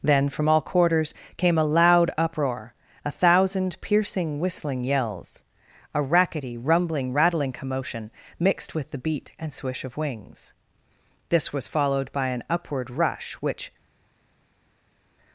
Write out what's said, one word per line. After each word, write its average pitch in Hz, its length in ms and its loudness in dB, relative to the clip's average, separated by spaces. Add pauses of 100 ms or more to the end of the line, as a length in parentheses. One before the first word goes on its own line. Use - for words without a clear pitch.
Then 143 260 4
from 151 200 0
all 156 120 4
quarters 165 520 2 (240)
came 175 220 2
a 156 100 2
loud 170 480 6
uproar; 131 560 -2 (320)
a 147 60 -2
thousand 185 720 2
piercing, 180 580 -2
whistling 147 440 -4
yells; 123 600 -4 (500)
a 147 80 0
rackety, 139 560 0
rumbling, 151 560 0
rattling 151 380 2
commotion 131 580 -6 (300)
mixed - 340 0
with 151 160 -4
the - 80 -6
beat 156 400 -4
and 156 160 -8
swish - 300 -6
of 127 140 -8
wings. 127 560 -8 (760)
This - 240 2
was 139 140 -4
followed 139 440 0
by 131 180 -2
an 123 200 -4
upward 139 400 -4
rush 127 460 -4
which - 360 -6 (1600)